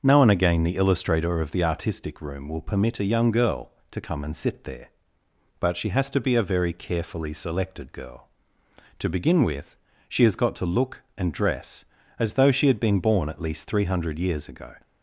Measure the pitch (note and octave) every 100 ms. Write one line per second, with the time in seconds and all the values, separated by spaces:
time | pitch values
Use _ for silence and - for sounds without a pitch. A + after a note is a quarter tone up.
0 | C3+ C#3+ B2 F#2+ F2+ E2+ E2 F2+ F#2+ F2+
1 | - D#2+ E2+ E2+ D#2 F2+ E2+ D#2+ A2+ -
2 | D#2 - D2+ C#2 C#2+ D#2+ - G2 A2 -
3 | G2+ A#2 A#2 A2+ A#2 C2 A#1 _ _ -
4 | - D2 D2 D#2 B2+ - - B1+ - _
5 | _ _ _ _ _ _ F2 F2 G#2 A2+
6 | C3 C#3 B2+ A#2+ F#2+ F#2 F2 E2+ - E2+
7 | E2 E2+ D#2 D2+ F2 E2+ - - C2 C#2+
8 | B1+ A#1+ _ _ _ _ _ - - _
9 | F#2+ F2+ C3+ F3+ F#2+ C#2+ - - _ _
10 | _ - A#2 - A#2+ - F2 F#2+ B2+ -
11 | _ - F2+ D#2 G2+ C2 - - - _
12 | _ - A2 - C#3 C3 C#3+ A2+ A2 G2+
13 | A2 G#2 D2+ - D#2+ D#2 - G#2 F#2+ F#2
14 | E2 D2+ F#2 D#2 - B1+ A#1+ - _ _